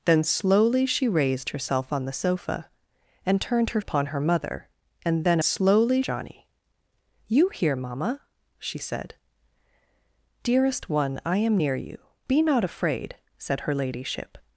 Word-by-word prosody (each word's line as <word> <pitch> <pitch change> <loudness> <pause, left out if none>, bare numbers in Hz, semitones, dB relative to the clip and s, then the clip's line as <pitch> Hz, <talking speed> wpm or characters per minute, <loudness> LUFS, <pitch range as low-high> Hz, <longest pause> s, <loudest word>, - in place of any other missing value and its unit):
Then 160 -2 +6
slowly 215 +9 +4
she 260 0 +1
raised 135 - +1
herself 130 -1 -3
on 135 -2 -1
the 135 - -6
sofa, 180 +5 -2 0.6
and 195 +1 +3
turned 235 +2 0
her 220 - 0
upon 145 -8 -1
her 140 -1 -4
mother 170 +3 -1 0.4
and 165 -1 +1
then 170 -1 +4
slowly 215 +10 +4
Johnny. 265 - -6 0.8
"You 300 +12 +5
here, 155 - 0
mamma!" 135 - -4 0.4
she - - -6
said. - - -7 1.3
"Dearest 260 +2 +1
one, 140 -3 0
I 175 +3 +1
am 220 0 +2
near 145 -8 +1
you. - - -9 0.3
Be 280 +4 +4
not 275 -10 +3
afraid," 175 - -3 0.2
said 140 - -3
her 145 - -2
ladyship. 130 -2 -5
175 Hz, 145 wpm, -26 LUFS, 140-230 Hz, 1.3 s, Then